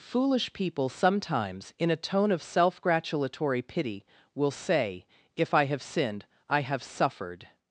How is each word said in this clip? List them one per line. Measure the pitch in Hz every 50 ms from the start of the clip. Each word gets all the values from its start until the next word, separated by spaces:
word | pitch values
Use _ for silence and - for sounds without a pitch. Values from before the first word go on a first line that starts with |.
Foolish | - - - 247 262 277 262 240 - -
people | _ - 196 170 - - 135 131
sometimes, | - - - 185 196 202 - - 156 123 107 95 92 95 - - _
in | _ 170 170
a | 160
tone | 160 - - 190 196 202 208
of | 190 156
self | - - - 185 170 185 - -
gratulatory | - 180 165 165 - - - 147 139 131 - - 160 143 131 123
pity, | 123 - - 180 151 117 101 98 _ _ _ - _ _ _
will | 131 143 143
say, | 135 - - - 175 147 120 101 92 90 - _ _ _ _ _ _
'If | - 165 - -
I | 156 143
have | 135 147 131 -
sinned | - - 180 143 113 104 104 - _ _ _ _ -
I | 143 147
have | 135 123 143 123
suffered.' | - - - - 165 139 - - 95 87 90 87 - - _ _ _ _